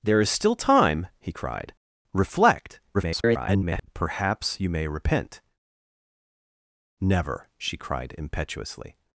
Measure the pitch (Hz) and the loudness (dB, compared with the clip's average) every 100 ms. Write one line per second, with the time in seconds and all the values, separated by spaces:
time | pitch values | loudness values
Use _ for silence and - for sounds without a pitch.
0 | 110 107 107 - 214 233 - 269 104 78 | 4 4 4 2 0 0 4 6 6 2
1 | 90 _ - - 65 52 - _ _ _ | -4 _ -10 -8 -8 -8 -12 _ _ _
2 | _ 92 98 - 220 - - - _ 101 | _ 0 0 4 4 4 -6 -20 _ -2
3 | 85 82 117 - - 98 87 - - - | -2 0 2 2 2 0 2 -4 -6 -6
4 | 85 - 98 107 - - 92 82 78 76 | -4 -2 -2 -2 -6 -4 -2 -2 -2 -2
5 | - 151 - - _ _ _ _ _ _ | 0 0 -2 -16 _ _ _ _ _ _
6 | _ _ _ _ _ _ _ _ _ _ | _ _ _ _ _ _ _ _ _ _
7 | 95 92 71 - - _ - - - 67 | 2 2 0 -6 -10 _ -10 -8 -6 -6
8 | 64 - 76 80 76 - - - - _ | -6 -10 -8 -6 -6 -8 -10 -14 -18 _
9 | _ | _